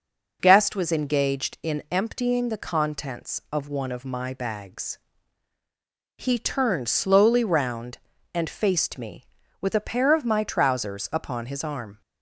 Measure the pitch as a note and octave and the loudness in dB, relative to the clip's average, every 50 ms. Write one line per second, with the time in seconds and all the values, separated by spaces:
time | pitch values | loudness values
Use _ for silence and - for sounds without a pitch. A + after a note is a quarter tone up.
0 | _ _ _ _ _ _ _ _ - F3+ F#3 G#3 - - - G3+ F3 D#3+ E3+ D3+ | _ _ _ _ _ _ _ _ 8 8 8 8 8 2 -4 -4 -2 0 0 -2
1 | D3 C#3 D3+ C#3+ C#3 C3+ C#3 C3+ - - - _ - C3+ D3+ D3+ - _ F3+ F#3 | 0 0 2 2 2 2 0 -2 -4 -8 -8 _ -4 -4 -4 -4 -4 _ -2 -2
2 | G#3+ G#3+ - - B3 B3 B3 B3 B3 A#3+ A3 - - - - D#3+ D3+ D3+ D3+ - | -2 -2 -4 -2 0 0 2 0 0 -2 -4 -6 -6 -2 0 0 0 0 -2 -6
3 | - C#3 B2 - - - - - _ _ - D3+ C#3 C#3+ C#3+ C#3 C3+ B2+ B2+ B2 | -6 -8 -8 -8 -10 -10 -10 -10 _ _ -4 -4 -4 -2 -4 -2 -2 -2 -4 -6
4 | C3 C3+ B2+ B2 B2+ C3 C3 _ B2+ A#2 A2 G#2 G2+ F#2+ G2 - - - - _ | -6 -6 -4 -4 -4 -6 -4 _ -4 -4 -4 -6 -10 -12 -12 -10 -10 -10 -10 _
5 | _ _ _ _ _ _ _ _ _ _ _ _ _ _ _ _ _ _ _ _ | _ _ _ _ _ _ _ _ _ _ _ _ _ _ _ _ _ _ _ _
6 | _ _ _ _ - B3+ B3 A#3 _ - - - C4 A#3 F#3+ D3 A#2 - - - | _ _ _ _ -2 -2 -2 0 _ -4 -2 0 0 2 0 0 -2 -2 -2 -2
7 | - F#3+ F#3+ G3 G#3 A3+ A#3+ B3 A#3 G3+ E3+ D3+ C3 B2+ A#2 A#2 A#2 B2 - _ | 2 6 6 8 8 6 4 4 2 2 2 2 2 0 -4 -6 -8 -10 -12 _
8 | _ _ _ _ _ _ - F3 E3 D#3 - - - G3+ F#3 D#3+ - - - - | _ _ _ _ _ _ -4 -4 -4 -4 -2 0 0 2 2 2 -2 -4 -6 -8
9 | A#2 G#2+ - - _ _ _ _ _ _ _ _ - F#3+ - G#3+ - - - B3 | -8 -8 -10 -14 _ _ _ _ _ _ _ _ -4 0 0 0 -2 -2 -2 0
10 | B3+ C#4 D#4 D#4 A#3+ A#3 A3 G#3+ G#3+ - - F#3+ D3 C3+ B2+ B2 - G#2 G2 G2+ | 4 4 4 2 2 0 0 0 -2 -2 0 2 2 2 2 0 -4 -6 -6 -8
11 | - - - D#3+ - - C3+ A#2+ A#2 B2 C#3 C3+ - D#3 D3 C3 A2+ G#2 F#2+ _ | -8 -4 -4 -6 -4 -4 -6 -6 -4 -6 -8 -6 -6 -6 -6 -6 -8 -10 -14 _
12 | _ _ _ _ | _ _ _ _